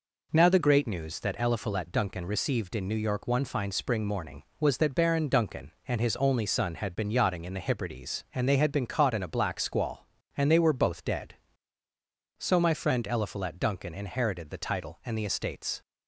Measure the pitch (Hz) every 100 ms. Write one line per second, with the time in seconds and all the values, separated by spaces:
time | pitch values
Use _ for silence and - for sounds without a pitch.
0 | _ _ _ 156 175 180 147 143 123 90
1 | 80 - 104 92 120 117 120 98 82 117
2 | 101 95 87 101 - 123 98 110 92 110
3 | 107 104 - 123 135 113 98 - - 113
4 | 104 101 76 71 _ _ 147 - 151 131
5 | 165 165 151 127 110 71 69 _ - 117
6 | 117 - 135 127 104 - 95 82 101 90
7 | 104 117 104 85 87 95 - 113 90 65
8 | - - - 131 127 139 151 143 123 -
9 | 139 110 90 120 98 - - 113 78 -
10 | _ _ _ - 143 165 165 131 101 82
11 | - 85 - - _ _ _ _ _ _
12 | _ _ _ _ - 180 170 156 151 127
13 | 110 117 104 104 92 82 120 95 92 82
14 | 101 - 117 85 76 92 - 98 76 -
15 | 123 110 104 - 98 71 - - _ _